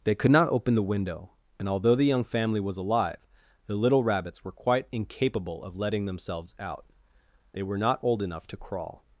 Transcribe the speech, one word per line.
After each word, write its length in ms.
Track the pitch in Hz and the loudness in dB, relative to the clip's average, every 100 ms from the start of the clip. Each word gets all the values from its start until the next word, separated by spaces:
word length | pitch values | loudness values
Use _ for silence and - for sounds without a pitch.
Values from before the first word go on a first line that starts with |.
They 120 | - | 0
could 160 | 104 127 | 2 6
not 180 | 151 170 | 6 6
open 260 | 127 123 | 2 2
the 60 | 113 | 2
window; 500 | 98 101 92 80 90 _ _ - | 2 -2 -2 -6 -12 _ _ -8
and 100 | 98 | -2
although 260 | 98 113 | 2 4
the 100 | 123 | 4
young 180 | 143 131 | 4 2
family 360 | 117 117 113 107 | 0 -2 0 0
was 180 | 98 95 | -2 -4
alive 400 | 95 113 90 - _ _ _ _ - | -2 0 0 -6 _ _ _ _ -8
the 80 | |
little 280 | 104 120 135 | 0 4 4
rabbits 400 | 113 98 87 - | 4 0 -4 -12
were 80 | 95 | -16
quite 360 | - - 123 - | -4 0 0 0
incapable 720 | 117 104 - 131 110 87 82 | -8 -8 -2 -2 0 -6 -10
of 140 | 87 92 | -10 -6
letting 280 | 104 104 | -2 -2
themselves 500 | 101 92 - 85 85 - | -4 -6 -8 -8 -10 -12
out; 260 | 95 73 - _ _ _ _ _ _ | -10 -10 -14 _ _ _ _ _ _
they 100 | 95 | -8
were 140 | 98 98 | -4 0
not 260 | 110 131 | 0 0
old 180 | 123 113 | -2 -2
enough 260 | 98 80 - | -4 -8 -12
to 100 | - | -14
crawl. 480 | - 95 82 - _ _ | -10 -8 -8 -14 _ _